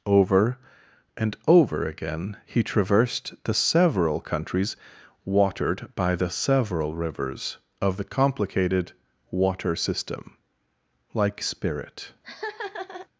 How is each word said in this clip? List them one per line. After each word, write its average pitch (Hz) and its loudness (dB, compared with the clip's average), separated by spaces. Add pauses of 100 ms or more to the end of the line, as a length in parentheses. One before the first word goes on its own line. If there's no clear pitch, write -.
Over 101 4 (580)
and 107 -2 (100)
over 110 4
again 80 -6
he - 0
traversed 107 2 (100)
the 110 -4
several 101 2
countries 92 -2 (500)
watered 98 0
by 90 2
the 90 0
several 90 0
rivers 76 -6 (240)
of 98 0
the 101 -6
complicated 95 0 (380)
water 92 0
system, - -6 (760)
like 104 -2
spirit. - -6 (1080)